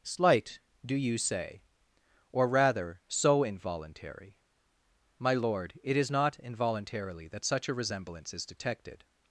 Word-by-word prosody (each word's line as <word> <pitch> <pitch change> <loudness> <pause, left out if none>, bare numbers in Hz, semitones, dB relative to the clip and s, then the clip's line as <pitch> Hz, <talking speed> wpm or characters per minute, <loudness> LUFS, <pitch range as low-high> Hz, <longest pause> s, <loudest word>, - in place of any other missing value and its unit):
"Slight, - - +4 0.2
do 130 +2 -2
you 120 -4 0
say?" - - -2 0.7
"Or 130 0 +4
rather, 120 -10 +3
so 145 -2 +5
involuntary." 85 - -9 0.8
"My 130 +1 +3
lord, 110 -8 -2
it 135 +1 0
is 140 -2 +3
not 145 +1 +2
involuntarily 105 -7 -4
that 105 +5 -9
such 135 0 0
a 140 - -1
resemblance 95 - -6
is - - -6
detected." - - -7
120 Hz, 130 wpm, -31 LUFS, 95-135 Hz, 0.8 s, so